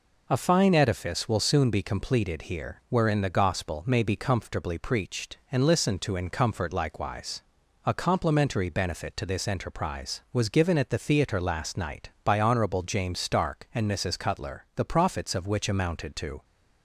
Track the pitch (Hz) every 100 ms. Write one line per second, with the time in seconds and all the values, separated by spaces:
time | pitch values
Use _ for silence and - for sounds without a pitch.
0 | _ _ _ 143 - 180 196 165 131 98
1 | - 85 - 110 - 147 131 104 - 98
2 | - 127 95 78 - 85 62 - _ 123
3 | 113 104 98 104 98 - - 76 92 123
4 | 110 101 - 120 - 95 87 85 - 120
5 | 85 - - - _ 127 143 170 - 92
6 | - 92 90 - 120 - 85 90 80 -
7 | 71 60 - - _ _ _ _ - -
8 | - 185 165 147 143 107 90 90 90 78
9 | 76 - 90 92 - 95 90 - 82 69
10 | 65 - _ 123 110 156 165 160 127 117
11 | - 147 139 98 90 80 78 - 80 65
12 | - _ - 104 110 120 104 92 90 104
13 | 92 87 - 107 78 - - 123 107 101
14 | 92 - 107 - 71 - _ - 117 165
15 | 180 - - 98 95 104 - 98 90 85
16 | 76 - 73 67 _ _ _ _